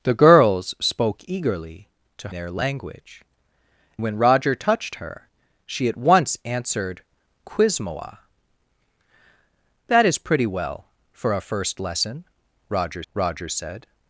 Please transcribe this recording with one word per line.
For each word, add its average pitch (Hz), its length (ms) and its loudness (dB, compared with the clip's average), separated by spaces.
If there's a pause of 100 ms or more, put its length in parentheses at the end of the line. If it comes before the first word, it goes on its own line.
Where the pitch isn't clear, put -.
The 127 120 0
girls 120 640 8
spoke - 480 -4
eagerly 95 600 -6 (300)
to - 160 -12
their 87 180 -8
language, 123 720 -8 (800)
when 107 160 -4
Roger 131 380 4
touched - 400 -2
her, - 340 -16 (360)
she - 220 -4
at 110 80 -2
once 156 480 2
answered, 117 580 -6 (440)
"Quizmoa." - 720 -2 (1700)
"That 233 180 4
is 180 120 2
pretty 139 280 0
well, 90 420 -6 (260)
for 113 200 -4
a 95 80 -2
first - 380 -6
lesson," 107 460 -6 (420)
Roger 87 440 -4
Roger 87 360 -4
said. 87 380 -10 (240)